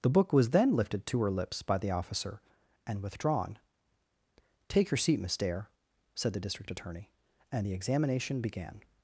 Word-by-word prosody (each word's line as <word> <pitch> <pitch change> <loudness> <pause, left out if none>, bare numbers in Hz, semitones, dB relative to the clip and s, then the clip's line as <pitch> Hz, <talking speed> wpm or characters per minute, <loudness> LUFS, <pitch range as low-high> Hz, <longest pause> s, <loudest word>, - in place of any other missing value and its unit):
The 125 - +4
book 190 +5 +5
was 130 -5 +7
then 220 - +6
lifted 105 -2 -1
to 125 - +1
her 100 -2 +2
lips 90 -1 -3
by 100 - +1
the 100 0 -3
officer, 90 -1 -4 0.5
and 105 -4 -5
withdrawn. 100 +10 -2 1.1
"Take 200 -1 +4
your - - +1
seat, 160 -4 +4
Miss 90 -1 -2
Dare," 100 +1 -3 0.5
said - - -1
the - - -3
District - - -6
Attorney. 85 +3 -10 0.4
And 100 - -2
the 100 - -3
examination 130 +5 0
began. 95 -8 -7
105 Hz, 175 wpm, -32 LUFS, 95-140 Hz, 1.1 s, was